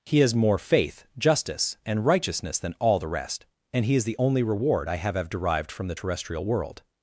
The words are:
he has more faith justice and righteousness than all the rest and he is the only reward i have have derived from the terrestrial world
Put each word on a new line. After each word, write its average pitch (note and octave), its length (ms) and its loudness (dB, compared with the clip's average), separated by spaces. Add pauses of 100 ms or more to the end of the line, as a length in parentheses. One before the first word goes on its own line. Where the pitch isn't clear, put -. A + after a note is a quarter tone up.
he D3+ 160 2
has B2+ 140 6
more A2 240 4
faith - 480 0 (100)
justice - 720 0
and G#2+ 200 0
righteousness A2 520 0
than E2+ 220 -4
all A2 180 4
the D#2+ 100 -4
rest D#2 380 -6 (260)
and B2 140 0
he B2+ 100 2
is A#2+ 100 2
the A2+ 120 -4
only C3 260 2
reward G#2+ 460 0
i E2+ 100 -2
have F#2 180 -4
have F2 160 -2
derived E2+ 400 -2
from F#2+ 160 -8
the E2+ 100 -4
terrestrial F2 500 -6
world G2+ 380 -4 (200)